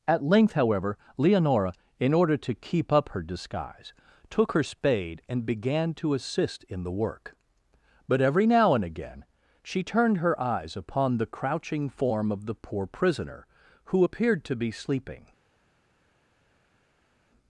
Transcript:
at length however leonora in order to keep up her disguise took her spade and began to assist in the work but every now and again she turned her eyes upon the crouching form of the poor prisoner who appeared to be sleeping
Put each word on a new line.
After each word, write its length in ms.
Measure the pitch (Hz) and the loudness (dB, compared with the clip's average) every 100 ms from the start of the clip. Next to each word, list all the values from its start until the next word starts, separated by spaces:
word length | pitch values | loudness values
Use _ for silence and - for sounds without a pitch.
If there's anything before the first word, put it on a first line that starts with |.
| - | 0
at 160 | 160 | 0
length 300 | 143 208 214 | 4 6 6
however 440 | 160 120 101 98 101 - - | 4 2 2 -2 -6 -12 0
leonora 560 | 151 202 156 120 92 - _ _ | 4 4 4 2 0 -4 _ _
in 140 | 127 | 2
order 220 | 160 170 | 2 2
to 200 | 151 - | 0 -2
keep 360 | 113 - 175 - | -8 -2 -2 2
up 180 | 147 - | 0 0
her 120 | 101 | -8
disguise 720 | 82 90 - 90 67 - - _ _ _ _ | -6 -10 -8 -8 -8 -14 -20 _ _ _ _
took 240 | - 220 | 0 2
her 100 | 170 | 2
spade 580 | 135 - 147 110 85 80 - | -2 -2 0 0 -2 -10 -6
and 160 | 123 | -4
began 480 | 117 113 120 151 165 | -2 -4 -2 -2 -2
to 200 | 156 160 | -2 -2
assist 480 | 139 - - 160 - | -2 -2 -4 -4 -4
in 180 | - 92 | -10 -8
the 80 | 90 | -6
work 440 | 92 107 - - _ _ _ _ _ _ _ - | -2 -4 -4 -18 _ _ _ _ _ _ _ -2
but 140 | 131 | 2
every 260 | 135 160 220 | 4 4 4
now 260 | 233 208 | 6 6
and 100 | 127 | 4
again 420 | 87 80 60 67 - _ _ _ | 0 -6 -12 -14 -20 _ _ _
she 200 | - 185 | -6 -6
turned 340 | 185 220 233 190 | 0 2 2 2
her 220 | 170 - | 0 0
eyes 340 | 127 104 80 | -2 -2 -4
upon 420 | 101 - 139 135 120 | -10 -4 0 0 0
the 100 | 110 | -2
crouching 600 | - 135 156 - 156 143 | -4 -4 -4 -4 -4 -4
form 440 | - 127 107 107 | -2 0 0 0
of 160 | 101 107 | -2 -6
the 80 | |
poor 320 | 107 - 104 95 | -10 -8 -6 -6
prisoner 580 | - 185 156 73 65 - _ _ _ | 0 0 0 -6 -10 -20 _ _ _
who 180 | - 185 | -2 2
appeared 440 | 175 - 233 190 | 2 2 0 0
to 120 | - 123 | -2 -4
be 140 | 117 | -4
sleeping 560 | - - 135 - - - _ _ _ _ _ _ _ _ _ _ _ _ _ _ _ _ _ _ _ _ _ | -6 -4 -4 -6 -18 -20 _ _ _ _ _ _ _ _ _ _ _ _ _ _ _ _ _ _ _ _ _